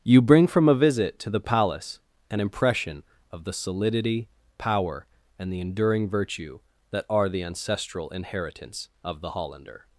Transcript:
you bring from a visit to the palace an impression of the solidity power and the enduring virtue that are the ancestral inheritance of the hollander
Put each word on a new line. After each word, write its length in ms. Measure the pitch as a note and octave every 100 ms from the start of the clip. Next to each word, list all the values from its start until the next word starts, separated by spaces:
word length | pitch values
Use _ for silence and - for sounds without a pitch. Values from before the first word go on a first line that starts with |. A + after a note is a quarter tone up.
you 160 | A2+ B2+
bring 280 | A#2+ D#3 E3+
from 200 | F3+ D#3
a 60 |
visit 460 | C3 D3+ B2 F#2 -
to 100 | A2
the 100 | G#2
palace 600 | - A2+ G2+ D2+ - - _ _ _
an 80 | G#2+
impression 640 | G2+ - C3 A#2 - D2 - _ _
of 120 | F2
the 100 | F#2+
solidity 760 | - - F#2 G#2+ A2+ A2+ A2+ A2+ _ _ -
power 480 | A#2 G#2 F2+ C#2+ - _ _ -
and 160 | F#2
the 60 | F#2
enduring 500 | F2+ G2 A2 A2 G#2
virtue 500 | G2+ G2 - D#2 C2+ _ _ _
that 140 | G2+ -
are 220 | G#2+ G2
the 140 | F#2
ancestral 680 | F2 F2 - G#2 - F#2 D#2
inheritance 800 | F#2+ F#2 G2 E2 - C2 - - _
of 180 | - D#2
the 100 | E2
hollander 580 | F#2 D#2 C#2+ C2+ A1 _